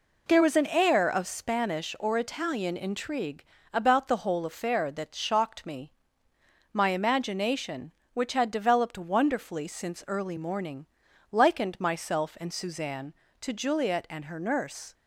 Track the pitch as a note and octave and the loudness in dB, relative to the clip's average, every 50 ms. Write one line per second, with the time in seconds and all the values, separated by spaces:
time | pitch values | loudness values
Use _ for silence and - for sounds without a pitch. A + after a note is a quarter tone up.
0 | _ _ _ _ _ - E4 E4 E4 D#4 - D#4 C#4+ - B3+ D#4+ F#4 F4+ D4 G#3 | _ _ _ _ _ 6 6 8 8 6 4 4 2 4 2 4 4 6 6 6
1 | F3+ D#3 - F#3 F3+ - - - - - A3+ A#3 A#3+ G#3 E3 D#3 D#3+ - - - | 4 4 2 0 -2 -2 -10 -8 -4 -2 -2 0 0 -2 -2 -4 -4 -6 -8 -4
2 | - G#3+ A3 A#3 A#3+ A#3 - - E4 E4+ D4+ A3+ F#3 F3 F3 - - F#3+ G3+ - | -2 0 0 0 -2 -4 -6 -4 -4 -2 -2 -2 -2 -2 -2 -2 -4 -4 -4 -6
3 | - - D4+ C#4 G3 D3 C#3+ - _ _ _ _ _ _ - A3+ A3 B3+ B3+ C4+ | -6 -6 -4 -4 -4 -4 -6 -10 _ _ _ _ _ _ -4 2 4 6 4 4
4 | C4+ - B3+ G3+ - G#3 F3 F3 E3 D#3+ - - - A#3 B3 G#3+ E3 C#3+ C#3+ D#3 | 4 0 -2 0 0 0 0 0 -2 -4 -8 -6 -2 0 0 0 0 -2 -4 -6
5 | D#3 _ - - - - A3 G#3+ A3+ - - - - - D3+ B2+ C#3 D3+ _ _ | -10 _ -8 -8 -4 0 2 2 2 0 -4 -12 -10 -10 -10 -10 -12 -14 _ _
6 | _ _ _ _ _ _ _ _ _ _ _ _ _ _ - G#3 G3 F#3+ F#3 F3+ | _ _ _ _ _ _ _ _ _ _ _ _ _ _ 0 0 2 2 2 2
7 | G3+ A3+ C4 C4+ B3 - G3 F#3+ G3+ A3+ C#4 C4 - - D#3 B2+ C#3+ D#3+ _ _ | 2 2 2 2 0 -2 -2 -2 0 0 0 -2 -4 -8 -8 -10 -10 -14 _ _
8 | _ _ _ A#3+ B3+ A#3+ - C4 A#3+ A3 G#3+ A3 G3+ A#3+ A#3+ A#3+ A#3 A#3 - G3 | _ _ _ -4 -4 0 0 0 0 0 -2 0 4 4 4 4 4 0 -4 -12
9 | F3 E3+ F#3 A3+ C#4 D4 C4+ - - - F3 D#3 D3 E3+ - - - F3 F3 - | -6 0 2 4 4 4 2 0 -4 -8 -8 -6 -6 -8 -8 -8 -8 -8 -8 -8
10 | - - G3 G3 G3 F#3 E3+ D#3+ D#3+ E3 F#3+ G3+ F#3 D#3+ C#3 C3+ D#3 _ _ _ | -8 -6 -4 -4 -4 -4 -6 -6 -4 -4 -4 -4 -4 -6 -8 -10 -14 _ _ _
11 | _ _ _ _ _ _ - G#3+ C4 E4 E4+ - A3+ F#3+ F3 _ F#3 E3+ E3 - | _ _ _ _ _ _ 4 6 6 6 6 2 -4 -4 -2 _ -2 -2 -2 -2
12 | - - F3 D#3 D#3 D#3+ - - E3+ E3+ - - - F3+ D#3+ D#3+ D#3 C#3+ C#3 C3+ | -4 -2 0 0 0 -2 -6 -10 -10 -8 -8 -6 -8 -8 -6 -6 -6 -4 -4 -6
13 | C3+ D3 - _ _ _ _ _ - - A#3 G3+ B3 C4+ D4+ D#4+ C#4 G3 F3 E3+ | -8 -10 -14 _ _ _ _ _ -8 -8 -6 -4 -2 -2 0 0 0 0 0 -2
14 | - _ D#3+ D#3 D3 D3 E3+ D#3+ E3+ G#3+ C#4 C4+ E3 - - - - - - _ | -4 _ -12 -12 -10 -10 -8 -6 -2 -2 -2 -2 -2 -4 -10 -14 -16 -16 -20 _
15 | _ | _